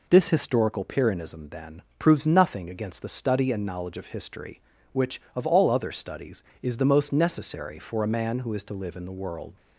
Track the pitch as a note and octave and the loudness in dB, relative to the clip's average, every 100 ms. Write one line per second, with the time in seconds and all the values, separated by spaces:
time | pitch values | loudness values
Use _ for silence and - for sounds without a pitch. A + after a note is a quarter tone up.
0 | _ F3+ - D#3+ - A#2+ A2 - F#2 - | _ 6 6 2 2 2 2 0 -4 0
1 | B2 F#2 D#2+ D#2+ D2 E2 D#2+ D#2+ _ _ | 2 0 -4 -10 -10 -12 -14 -16 _ _
2 | D#3 D3+ D#3 F3 F3+ G2+ F2 F2+ G2+ - | 4 6 6 4 4 0 -8 -8 -8 -6
3 | - - C3+ B2+ C3 G#2+ G2+ F2+ F2+ E2+ | -2 0 2 2 2 0 -2 -4 -6 -8
4 | - G#2+ - - D#2+ - _ _ _ C3 | -8 -6 -6 -8 -14 -16 _ _ _ -2
5 | C3 - _ - C#3+ F3 D#3+ B2 F2 - | -2 -4 _ -6 2 4 4 2 -2 -6
6 | - D#2 D#2+ - _ _ B2+ A#2 C3+ C#3+ | -6 -10 -12 -14 _ _ -4 0 4 4
7 | C#3+ C#3+ E3+ - - D#2+ D2+ D#2+ - A2 | 2 0 2 0 -2 -4 -8 -12 -6 -2
8 | G#2+ A#2 A2+ A#2+ A#2+ G#2 - G2+ F#2 F2+ | 0 0 -2 -4 -4 -6 -6 -6 -8 -8
9 | F2+ F#2+ F#2+ E2 D#2 - _ | -10 -8 -8 -8 -10 -16 _